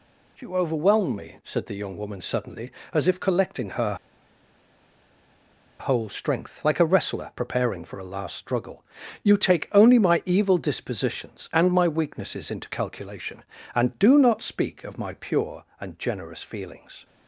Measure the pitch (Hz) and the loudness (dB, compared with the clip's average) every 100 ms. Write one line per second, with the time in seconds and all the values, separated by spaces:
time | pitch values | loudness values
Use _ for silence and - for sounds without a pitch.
0 | _ _ _ - 151 185 170 160 170 214 | _ _ _ -18 -6 -2 -2 2 4 4
1 | 170 104 82 - - 123 - 101 101 92 | 0 -4 -8 -16 -6 -6 -4 -6 -6 -6
2 | 104 101 - 110 - - 123 - - 156 | -8 -8 -4 -4 -4 -12 -12 -14 -4 0
3 | 139 180 - 180 185 - 104 - 110 98 | 0 0 0 0 0 -4 -6 -2 -2 -4
4 | _ _ _ _ _ _ _ _ _ _ | _ _ _ _ _ _ _ _ _ _
5 | _ _ _ _ _ _ _ _ - 123 | _ _ _ _ _ _ _ _ -2 0
6 | 110 - - 131 107 - 151 156 160 175 | -2 -6 -4 -4 -6 -4 -2 2 4 4
7 | - 95 76 - - 127 123 90 82 98 | 2 -6 -8 -8 -4 0 -2 -4 -10 -12
8 | 95 98 98 - - 123 - - _ - | -8 -8 -8 -12 -4 -4 -4 -18 _ -20
9 | - - 202 202 - 175 - 202 226 247 | -18 -2 4 4 4 2 4 6 8 8
10 | 190 170 - 180 196 180 147 - - 113 | 6 2 2 0 4 2 2 -4 -6 -2
11 | 123 - - - - 160 180 180 175 156 | -2 -2 -12 -18 -2 2 4 4 2 0
12 | 156 - 95 98 - 101 - - 101 - | -4 -6 -8 -8 -8 -8 -8 -6 -6 -6
13 | 98 101 - - _ - - 123 123 - | -14 -12 -12 -14 _ -20 -4 0 0 4
14 | 220 285 254 226 - - 120 - 107 95 | 6 8 6 2 -6 -4 -4 -4 -14 -8
15 | 98 92 - 147 82 76 _ _ 98 85 | -8 -8 -2 -2 -2 -8 _ _ -12 -6
16 | 123 101 82 - - 107 90 - - - | -6 -6 -10 -14 -12 -10 -10 -14 -20 -20
17 | - _ | -20 _